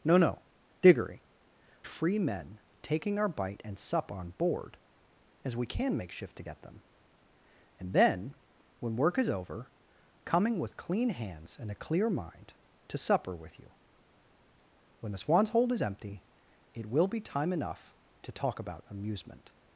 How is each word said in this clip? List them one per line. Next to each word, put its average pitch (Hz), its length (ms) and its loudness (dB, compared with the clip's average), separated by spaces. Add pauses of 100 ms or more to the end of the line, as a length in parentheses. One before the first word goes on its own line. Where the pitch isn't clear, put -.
No, 165 140 6
no, 147 240 4 (400)
Diggory, 123 420 8 (580)
free 190 360 -2
men, 101 420 -2 (220)
taking 202 360 -2
our 208 100 2
bite 101 360 -4
and 104 140 -6
sup - 320 -2
on 90 220 -6
board, - 460 -2 (680)
as 117 120 -4
we 120 100 -2
can 240 320 -2
make 92 140 -6
shift - 240 -10
to 87 80 -12
get 85 200 -10
them; 92 220 -20 (960)
and 92 140 -6
then, 139 420 4 (420)
when 117 180 -4
work 156 220 2
is 226 120 2
over, 95 420 -6 (540)
coming 202 340 2
with 117 160 -4
clean 226 340 -2
hands 95 480 -8
and 110 140 -6
a - 40 -6
clear 190 320 0
mind, 101 460 -6 (340)
to - 100 -4
supper 92 380 2
with 80 220 -14
you. - 140 -20 (1300)
When 107 120 -6
the 98 60 -6
Swan's 202 320 2
hold 240 220 2
is 214 100 0
empty, 101 420 -6 (520)
it 110 100 -8
will 143 220 2
be 220 120 -4
time 160 320 -2
enough 107 440 -6 (260)
to - 100 -12
talk - 280 -4
about 87 320 -10
amusement." 101 640 -8 (220)